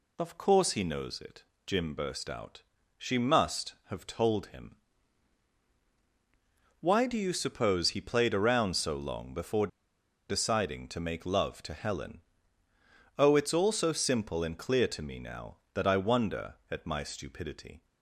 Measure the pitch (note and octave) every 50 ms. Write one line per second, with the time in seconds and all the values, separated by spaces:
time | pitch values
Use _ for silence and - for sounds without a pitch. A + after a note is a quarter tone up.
0 | _ _ _ - E3+ E3 - - - - G3 F#3+ F3 - - A2 F#2+ E2 D2+ C#2
1 | C2 B1 - - - - - - _ _ _ _ _ - G2 F#2 E2+ D#2 C#2+ C#2+
2 | D2 C2+ C2+ - - - C2 A#1 A1 - _ - _ _ _ _ _ _ _ _
3 | - - C3 B2 A#2+ C3 D#3+ C#3 F2+ D#2+ - - - - - _ _ _ G#2 F2+
4 | - - - - A#2 A2+ A2 G2+ F2+ - - B1+ A#1+ A1+ - _ _ _ _ _
5 | _ _ _ _ _ _ _ _ _ _ _ _ _ _ _ _ _ _ _ _
6 | _ _ _ _ _ _ _ _ _ _ _ _ _ _ _ _ - E3 G3 A3+
7 | B3+ B3+ A#3+ A3 G3 F#3 F3 - - C#3 - - B2 G#2 F#2+ F2 E2 - - G2
8 | - - - A#2+ A#2 A#2 G#2 G2 G2+ A#2 B2 A#2+ A2 F#2+ E2+ - - E2+ D2 C#2
9 | C#2+ C#2 B1 A#1 A#1+ C2 B1+ - - - - G#2+ G#2 F#2+ _ _ _ _ _ _
10 | _ _ _ _ _ - G2 - - - A2+ A2 G2+ E2+ - B1+ B1+ - - F2
11 | E2+ E2 E2 E2 - F2+ F#2+ G2 D#2+ C2 A#1+ - - - D#2 - - G#2+ G2+ D#2
12 | A1 G1+ - F2+ _ _ _ _ _ _ _ _ _ _ _ _ _ _ _ _
13 | _ _ _ - C#3 D3 D3 D3 C#3+ - - E3 F#3 G#3+ G#3+ - - E3 D#3 -
14 | - - C3 A2+ G#2 - F2 E2+ E2 D#2+ E2 - - - C3 B2+ A2 - - -
15 | D#2 C#2+ B1+ B1+ B1 A#1 A#1+ A#1 A#1 A1 - _ _ _ _ G2 F#2+ G2 F#2+ G2
16 | F#2+ G#2 B2 B2 A2+ F#2 C#2+ A1+ G1+ G1+ - _ _ _ D#2+ D2+ _ D#2+ D2+ D2
17 | C#2+ - - - D2 C2+ - - F2 D2 C2+ - - - - - _ _ _ _